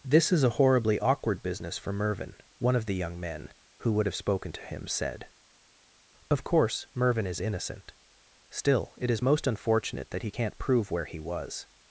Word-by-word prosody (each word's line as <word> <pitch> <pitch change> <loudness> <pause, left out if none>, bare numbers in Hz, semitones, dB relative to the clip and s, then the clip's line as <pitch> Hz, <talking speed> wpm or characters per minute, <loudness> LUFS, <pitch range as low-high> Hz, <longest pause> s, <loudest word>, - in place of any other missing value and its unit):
"This 155 +5 +6
is 165 -6 +5
a 125 - +7
horribly 120 -3 +4
awkward - - +1
business - - -4
for 100 - -5
Mervyn," 105 0 -2 0.2
one 125 +1 +3
of 115 -3 0
the 100 - -1
young 85 -1 -4
men, 80 -3 -8 0.3
who 115 - +2
would 105 0 +2
have 95 - -2
spoken 100 -2 -1
to - - -9
him, - - -10
said. - - -3 1.0
"Of - - +3
course - - +2
Mervyn 125 -4 +2
is 90 -2 -4
innocent; 105 -5 -5 0.6
still 140 -3 +1
it 125 -1 0
is 115 +1 0
most 140 +4 +3
unfortunate 115 -3 0
that - - -5
he 110 - -3
can't 110 +1 -3
prove 120 -6 +2
where 85 -2 -2
he 80 - -10
was." 85 +3 -6
110 Hz, 185 wpm, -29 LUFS, 95-125 Hz, 1.0 s, a